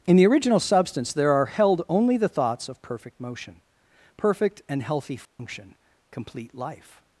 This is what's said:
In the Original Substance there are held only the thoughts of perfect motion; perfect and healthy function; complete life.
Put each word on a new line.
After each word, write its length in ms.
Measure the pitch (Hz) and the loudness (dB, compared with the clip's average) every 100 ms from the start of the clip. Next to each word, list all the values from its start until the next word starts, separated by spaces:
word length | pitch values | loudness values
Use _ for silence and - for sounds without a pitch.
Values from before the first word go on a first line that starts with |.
| - | 6
In 80 | |
the 100 | 180 | 6
Original 340 | 190 277 247 208 | 8 4 2 0
Substance 540 | - 190 180 - 120 | 2 0 0 -4 -6
there 180 | 151 147 | -2 2
are 140 | 139 | 2
held 380 | 139 - 202 175 - | 0 2 2 2 0
only 300 | 180 240 247 | 0 2 0
the 120 | 202 | 0
thoughts 380 | - 123 120 - | 0 -2 -4 -10
of 140 | 127 | -16
perfect 380 | - 120 120 _ | -12 -12 -12 _
motion; 420 | 123 120 - 85 _ _ _ _ _ - | -12 -12 -14 -20 _ _ _ _ _ -2
perfect 440 | 208 190 208 - - | -2 0 -2 -4 -8
and 140 | 139 | -8
healthy 360 | 120 151 - 127 | -4 -6 -6 -14
function; 580 | - - 120 - 98 - _ _ _ | -14 -18 -16 -16 -18 -20 _ _ _
complete 440 | - 113 127 117 | -14 -14 -14 -16
life. 460 | 123 131 107 - - _ _ | -12 -12 -14 -20 -20 _ _